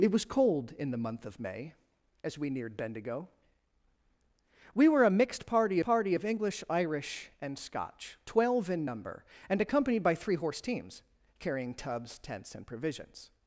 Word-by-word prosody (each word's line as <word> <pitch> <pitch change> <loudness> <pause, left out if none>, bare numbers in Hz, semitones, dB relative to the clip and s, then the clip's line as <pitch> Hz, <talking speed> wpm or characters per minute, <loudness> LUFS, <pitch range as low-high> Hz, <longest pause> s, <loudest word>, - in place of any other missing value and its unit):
It 210 +1 +7
was 220 -1 +3
cold 215 - +3
in 145 -2 -3
the 125 - -3
month 115 -1 -5
of 105 - -14
May 120 +12 -8 0.5
as 155 - -5
we 145 -1 -4
neared 120 -5 -6
Bendigo. 115 - -7 1.4
We 295 +4 +9
were 290 -5 +7
a 215 - +8
mixed 240 +6 +3
party 220 -6 +4
party 225 -2 +3
of 170 +4 +1
English, 215 -2 -1
Irish, 155 -3 -2
and 140 -1 -7
Scotch, - - -8
twelve 235 -3 +3
in 170 -4 -1
number, 115 -8 -7 0.2
and 195 +2 +1
accompanied 255 -1 +3
by 175 -3 +5
three 175 +2 -1
horse 160 -3 -3
teams, 250 0 -6 0.4
carrying 125 -2 -4
tubs, 120 -1 -7
tents, - - -11
and - - -14
provisions. 125 +3 -7
165 Hz, 165 wpm, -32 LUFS, -, 1.4 s, We